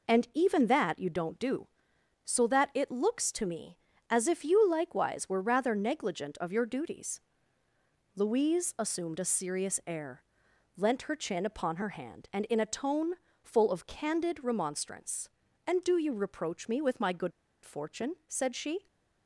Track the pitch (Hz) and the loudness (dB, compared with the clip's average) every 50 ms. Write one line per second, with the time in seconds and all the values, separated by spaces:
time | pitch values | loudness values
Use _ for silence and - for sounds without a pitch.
0 | _ - 226 233 240 - _ 294 349 392 - 339 247 196 247 294 240 160 156 - | _ 6 4 4 4 2 _ 2 2 4 6 4 6 6 6 4 4 2 0 -2
1 | 185 180 151 180 165 160 160 _ 226 269 226 - - _ _ _ _ _ _ _ | -4 -2 -2 -2 -2 -2 -4 _ -2 -2 -2 -4 -6 _ _ _ _ _ _ _
2 | _ _ _ _ _ - - - 240 214 262 269 277 - _ 262 285 - 254 240 | _ _ _ _ _ -2 2 2 2 4 4 2 2 2 _ -2 -2 -2 -2 0
3 | 294 440 480 - - - - - 226 175 170 156 139 156 - _ _ _ _ _ | 0 0 2 0 -4 -2 -2 -2 -4 -2 -4 -6 -10 -14 -18 _ _ _ _ _
4 | _ _ 226 240 226 339 339 - - 294 359 427 453 370 330 311 349 - - 190 | _ _ 2 2 4 2 0 0 2 4 6 6 6 6 4 2 0 0 0 -2
5 | 160 131 - - - - 190 190 190 226 240 262 254 254 214 202 196 233 320 - | 0 0 -2 -6 -4 -2 -2 0 2 2 2 2 2 2 0 0 0 0 -2 -2
6 | - 202 160 - 143 143 147 - 175 170 185 226 247 214 254 262 320 - - - | -4 -6 -4 -4 -8 -8 -6 -8 -6 -2 0 -2 0 0 -2 -4 -4 -6 -8 -10
7 | - - - - _ _ _ _ _ _ _ _ _ _ _ _ _ _ _ _ | -8 -10 -10 -10 _ _ _ _ _ _ _ _ _ _ _ _ _ _ _ _
8 | _ _ _ 190 202 214 233 262 285 311 330 359 349 - - - 220 - - - | _ _ _ -2 0 2 2 2 2 2 2 2 0 -2 -4 -4 -4 -4 -2 -4
9 | 170 165 160 170 185 - - - 190 180 185 185 190 196 - 180 - 170 170 156 | -4 -6 -4 -2 0 0 0 0 0 -2 -2 -2 0 0 -2 -4 -4 -4 -6 -6
10 | 147 135 127 - _ _ _ _ _ _ _ _ _ _ _ - 190 214 254 247 | -6 -8 -12 -14 _ _ _ _ _ _ _ _ _ _ _ 0 0 0 0 0
11 | - - 302 - - - 202 175 190 214 - - - 165 165 170 220 208 - - | -2 -6 -6 -6 -4 -4 -2 -2 -2 -4 -4 -2 -4 -2 -2 -2 -4 -6 -6 -10
12 | 131 113 87 - - - - 202 208 - 233 220 220 220 - - - 277 294 302 | -14 -14 -16 -18 -16 -6 -4 -4 0 2 2 2 2 0 -4 -4 -2 0 0 0
13 | 320 339 359 _ _ _ _ _ _ - - 233 214 214 190 170 - - - - | 0 -2 -4 _ _ _ _ _ _ 0 4 4 4 4 2 -2 -4 -14 -10 -4
14 | 294 302 320 339 311 339 247 226 - 240 233 208 170 147 147 - - - 95 85 | -2 -2 0 0 0 -2 -4 -4 -4 -2 -2 0 -2 -2 -2 -6 -8 -8 -10 -14
15 | - - - - - - _ _ _ _ _ _ _ - 349 370 349 359 359 349 | -10 -8 -8 -8 -8 -12 _ _ _ _ _ _ _ 0 0 0 2 2 2 2
16 | 302 302 247 202 202 185 - - 180 160 170 - - - 226 277 311 254 247 - | 2 0 0 -2 -2 -4 -4 -4 -4 -4 -4 -6 -4 -2 -2 0 2 0 0 2
17 | 214 185 185 165 185 175 _ _ _ _ _ _ - - - 147 147 156 - - | 0 -2 0 0 -4 -4 _ _ _ _ _ _ -20 -12 -10 -8 -8 -8 -6 -6
18 | 226 277 370 _ _ _ - - 269 262 247 - - 294 320 403 _ _ _ _ | -6 -6 -6 _ _ _ -4 -2 -2 -2 -4 -4 -6 -4 -6 -6 _ _ _ _
19 | _ _ _ _ _ | _ _ _ _ _